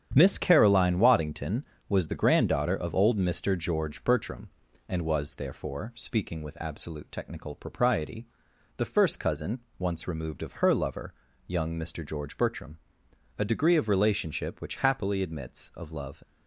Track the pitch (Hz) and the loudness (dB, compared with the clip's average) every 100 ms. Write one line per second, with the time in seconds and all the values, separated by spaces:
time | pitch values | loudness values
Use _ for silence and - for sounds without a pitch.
0 | _ 127 190 - - 160 107 98 90 90 | _ 6 6 4 4 6 8 6 4 4
1 | 117 107 76 76 76 113 - _ _ 98 | 4 4 0 -4 -2 -2 -4 _ _ 0
2 | 82 78 113 160 98 73 76 95 85 90 | 0 0 2 2 2 0 0 -2 -2 2
3 | 107 110 90 85 - 92 90 80 78 - | 2 2 0 0 0 -2 0 -2 -2 -4
4 | - 123 - - - _ _ _ - 90 | 0 0 0 -10 -12 _ _ _ -6 -4
5 | 80 76 73 - 67 67 71 69 110 - | 0 0 -2 -6 -8 -6 -8 -6 -8 -8
6 | - 113 - 80 76 - 80 76 - 78 | -2 -2 -2 -8 -8 -6 -6 -6 -8 -8
7 | - - - 80 76 71 76 - 123 98 | -8 -12 -8 -10 -8 -8 -10 0 0 2
8 | 76 - - _ _ _ _ - 120 - | -2 -8 -14 _ _ _ _ -6 -2 2
9 | 196 - 85 76 76 127 _ _ 90 85 | 2 2 -2 -2 -4 -6 _ _ -2 -2
10 | - 80 80 76 76 - 185 123 73 - | -4 -4 -4 -4 -8 0 2 2 0 -4
11 | 73 _ _ _ - 87 80 82 80 - | -12 _ _ _ -4 -2 -2 -2 -4 -6
12 | 73 76 73 - 117 - 69 80 _ _ | -6 -6 -6 -2 -2 -2 -14 -16 _ _
13 | _ _ _ - 104 107 160 170 107 95 | _ _ _ -4 -2 2 4 4 4 4
14 | 107 101 82 - 78 - 80 - 131 131 | 4 2 -4 -4 -6 -6 -10 -2 0 0
15 | 98 98 90 78 64 - - - 80 78 | -2 -2 -2 -4 -6 -8 -10 -10 -8 -6
16 | 69 - - _ | -8 -12 -20 _